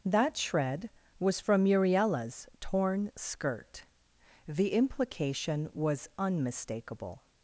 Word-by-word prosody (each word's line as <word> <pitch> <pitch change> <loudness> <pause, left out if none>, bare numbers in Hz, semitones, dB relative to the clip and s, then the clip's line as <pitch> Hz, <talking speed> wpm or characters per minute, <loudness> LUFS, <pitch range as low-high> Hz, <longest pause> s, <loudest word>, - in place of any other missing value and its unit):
That 215 +9 +3
shred 145 - -1 0.3
was 190 0 +1
from 200 -2 +5
Muriela's 190 - +3
torn 190 +2 0
skirt. - - -5 0.6
The 190 +6 +1
implication 165 - 0
was 150 0 -1
unmistakable. 130 -11 -4
190 Hz, 90 wpm, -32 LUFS, 150-200 Hz, 0.6 s, from